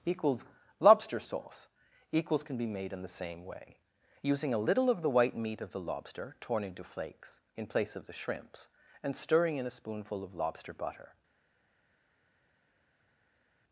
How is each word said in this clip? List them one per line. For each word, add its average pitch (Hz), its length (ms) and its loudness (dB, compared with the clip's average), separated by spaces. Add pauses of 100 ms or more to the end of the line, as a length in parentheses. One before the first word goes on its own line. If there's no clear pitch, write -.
Equals 156 420 0 (340)
Lobster 196 400 10
Sauce - 480 -8 (440)
equals 160 300 2
can 135 160 -6
be 120 80 -2
made 98 260 -4
in 92 120 -6
the 95 40 -8
same 87 380 -8
way, - 320 -12 (460)
using 139 320 0
a 107 40 2
little 202 300 2
of 185 140 0
the 151 80 2
white 123 260 4
meat 110 240 -4
of 98 120 -8
the 98 80 -6
lobster 85 600 -6
torn 110 220 -2
into 90 220 -8
flakes, - 560 -10 (160)
in 110 100 -6
place 107 300 -2
of - 100 -10
the - 60 -14
shrimps, - 560 -10 (340)
and 139 140 -4
stirring 160 400 2
in 127 100 -4
a 123 60 -4
spoonful 107 520 -6
of 95 120 -12
lobster 80 400 -4
butter. - 420 -8 (2500)